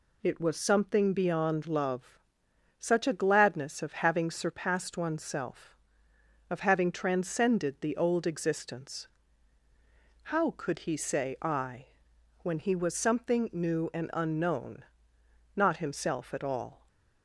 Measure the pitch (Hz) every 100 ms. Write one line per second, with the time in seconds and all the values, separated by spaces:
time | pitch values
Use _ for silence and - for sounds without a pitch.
0 | _ _ 185 - 165 151 - 202 202 214
1 | 202 190 180 165 160 160 160 151 139 127
2 | - _ _ _ _ _ _ _ - 226
3 | 269 185 190 202 208 165 139 - 151 -
4 | 165 170 165 - 175 - 185 180 - -
5 | 170 156 - 156 120 - - _ _ _
6 | _ _ _ _ _ 175 202 190 180 -
7 | 190 185 185 - 240 220 143 139 156 -
8 | 170 175 165 156 156 147 - 120 135 -
9 | - _ _ _ _ _ _ _ _ _
10 | _ _ - 311 320 - - 160 - 151
11 | - 156 131 131 165 143 131 123 - _
12 | _ _ _ _ 180 160 - 185 170 -
13 | 226 240 - 240 226 175 170 165 165 165
14 | 165 - 160 156 175 143 117 107 - _
15 | _ _ _ _ _ - 196 156 156 -
16 | 170 131 - 139 143 127 113 - _ _
17 | _ _